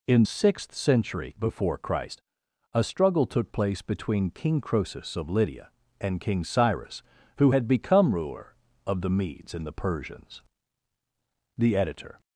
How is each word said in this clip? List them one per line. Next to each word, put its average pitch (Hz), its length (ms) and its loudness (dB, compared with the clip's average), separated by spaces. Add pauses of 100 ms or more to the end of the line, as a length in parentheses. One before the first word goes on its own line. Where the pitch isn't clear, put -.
In 123 160 8
sixth - 520 0
century 104 640 0
before 101 380 -2
Christ, - 440 -6 (520)
a 117 100 2
struggle 180 420 2
took 113 260 -2
place 101 300 -2
between 101 500 0
King 156 300 -2
Croesus - 560 -4
of 78 120 -6
Lydia 87 400 -2 (300)
and 92 220 -4
King 95 220 0
Cyrus, 98 580 0 (360)
who 139 160 6
had 123 180 2
become 147 460 4
ruler 78 420 -6 (300)
of 98 140 -2
the 92 100 -2
Medes 95 440 -4
and 80 120 -8
the 78 60 -10
Persians. - 680 -8 (1120)
The 117 200 2
Editor. 85 420 -4 (160)